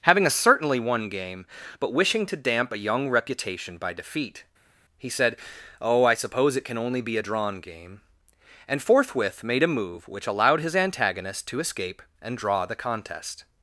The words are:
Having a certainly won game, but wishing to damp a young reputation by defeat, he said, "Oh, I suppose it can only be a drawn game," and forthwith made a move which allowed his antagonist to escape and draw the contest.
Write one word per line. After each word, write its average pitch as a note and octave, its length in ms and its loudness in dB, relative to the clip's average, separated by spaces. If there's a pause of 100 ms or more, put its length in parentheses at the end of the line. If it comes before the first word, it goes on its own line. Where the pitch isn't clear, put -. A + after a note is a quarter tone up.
Having F#3 240 6
a D3 60 4
certainly D3+ 480 4
won A2+ 300 -2
game, F#2 360 -8 (340)
but A#2 140 -2
wishing G3 320 2
to F#3+ 100 -6
damp B2 360 0
a A2 60 -6
young A2+ 320 0
reputation G#2 680 -2
by F2 160 -6
defeat, - 520 -8 (520)
he B2 120 -10
said, A#2+ 260 0 (460)
"Oh, A#2+ 220 4
I A#2 100 6
suppose B2+ 420 0
it C3+ 80 -2
can A#2 140 -8
only B2 240 -2
be A2+ 160 -4
a G#2+ 40 0
drawn G#2 420 -2
game," F2 400 -18 (680)
and C#3 160 -2
forthwith A3 600 4
made A#2+ 200 2
a E3 40 6
move G2 400 -4
which G2 200 -8
allowed A#2+ 340 4
his E3 140 -4
antagonist G2+ 720 -2
to B2 120 -6
escape F#2 440 -6 (180)
and A#2+ 160 -8
draw G2+ 280 0
the G#2+ 100 -8
contest. G#2+ 680 -8 (180)